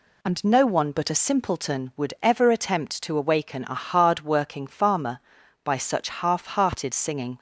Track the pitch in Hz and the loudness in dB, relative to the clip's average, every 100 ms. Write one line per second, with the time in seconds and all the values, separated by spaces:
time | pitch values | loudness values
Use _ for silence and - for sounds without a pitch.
0 | _ _ 175 180 202 247 269 175 147 151 | _ _ -4 -2 4 4 4 2 0 -2
1 | 147 151 - 277 - 170 - 135 127 - | -2 -2 0 0 0 -4 -2 -4 -6 -6
2 | 143 - 226 240 240 233 - 180 143 - | -6 0 0 4 4 2 0 -2 -2 -8
3 | - 151 143 156 - 131 - 131 - 175 | -4 -2 2 0 0 -10 -8 -10 0 4
4 | 170 170 151 151 147 143 135 - 208 185 | 4 4 0 0 0 -8 -12 0 2 2
5 | 127 127 _ _ _ _ - 135 - 143 | -2 -8 _ _ _ _ -4 -2 -2 -4
6 | - - 175 175 - - 190 - 131 - | -4 -4 -2 -2 -2 0 0 0 -6 -4
7 | - 147 123 127 | -4 -4 -6 -8